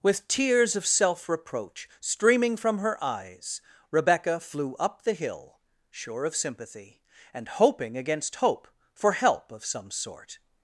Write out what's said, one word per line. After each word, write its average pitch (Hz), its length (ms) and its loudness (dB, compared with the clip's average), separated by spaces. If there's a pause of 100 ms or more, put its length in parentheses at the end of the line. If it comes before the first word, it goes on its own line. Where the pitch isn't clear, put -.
With 196 240 2
tears 247 480 2
of 196 120 -2
self 175 420 2
reproach 135 600 -6 (100)
streaming 233 560 2
from 220 220 -2
her 214 260 -4
eyes, 98 560 -6 (320)
Rebecca 170 480 2
flew 143 360 -6
up - 280 -4
the 226 100 0
hill, 110 460 -8 (320)
sure 117 320 -8
of 156 140 -4
sympathy, 110 640 -10 (320)
and 117 160 -10
hoping 131 480 2
against 147 380 -4
hope - 340 0 (240)
for 208 180 2
help 202 400 0
of 110 140 -16
some 98 260 -8
sort. - 480 -12 (240)